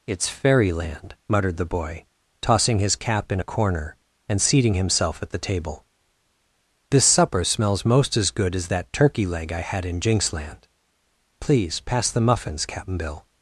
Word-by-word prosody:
"It's - - -2
fairyland," 90 - 0
muttered 95 -5 0
the 90 - -3
boy, 85 -1 -7 0.4
tossing 115 -4 +3
his 100 -2 +2
cap 105 -4 -4
in 100 - -1
a 90 - -2
corner 90 -6 -3 0.3
and 100 -2 -1
seating 120 -2 +4
himself 90 -1 0
at - - -9
the - - -8
table. 85 -6 -6 1.1
"This 135 -3 +5
supper 155 - +5
smells 100 -3 0
'most 125 +3 +3
as 100 -6 +2
good 95 -5 -2
as 90 -2 -4
that 90 -2 -4
turkey 145 -8 +2
leg 85 -2 -6
I 85 - -5
had 95 +2 -5
in 90 -1 -6
Jinxland. 90 -7 -2 0.7
Please 110 - 0
pass 125 -1 -1
the 120 - -2
muffins, 110 -9 0
Cap'n 95 +2 -9
Bill." 80 -3 -9
95 Hz, 165 wpm, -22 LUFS, 85-115 Hz, 1.1 s, This